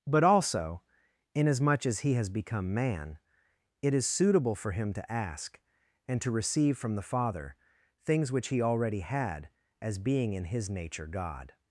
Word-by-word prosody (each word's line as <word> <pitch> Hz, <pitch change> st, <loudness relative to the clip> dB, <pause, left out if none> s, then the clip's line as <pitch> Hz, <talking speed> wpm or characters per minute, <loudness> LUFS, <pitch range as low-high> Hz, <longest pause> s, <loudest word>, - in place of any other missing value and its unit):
But 155 Hz, +2 st, +5 dB
also, 140 Hz, -, +5 dB, 0.5 s
inasmuch 145 Hz, -2 st, +4 dB
as 115 Hz, -6 st, +1 dB
He 140 Hz, +4 st, +2 dB
has 115 Hz, -5 st, 0 dB
become 100 Hz, -2 st, -4 dB
Man, 90 Hz, -, -2 dB, 0.6 s
it 140 Hz, 0 st, +2 dB
is 135 Hz, -3 st, +3 dB
suitable 180 Hz, -, +4 dB
for 105 Hz, +1 st, -5 dB
Him 105 Hz, +2 st, -3 dB
to 110 Hz, -, -9 dB
ask 100 Hz, -10 st, -5 dB, 0.5 s
and 125 Hz, -2 st, -2 dB
to 125 Hz, -, -1 dB
receive 140 Hz, +5 st, +2 dB
from 115 Hz, -4 st, -3 dB
the 100 Hz, -, -4 dB
Father 95 Hz, -, -3 dB, 0.5 s
things 155 Hz, -4 st, +1 dB
which 130 Hz, -4 st, -1 dB
He 130 Hz, -3 st, 0 dB
already 115 Hz, -3 st, +1 dB
had 100 Hz, -, -4 dB, 0.3 s
as 110 Hz, -3 st, -4 dB
being 125 Hz, 0 st, 0 dB
in 95 Hz, -2 st, -5 dB
His 105 Hz, +3 st, -4 dB
Nature 85 Hz, -5 st, -7 dB
God. 80 Hz, -7 st, -8 dB
115 Hz, 165 wpm, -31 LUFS, 95-135 Hz, 0.6 s, But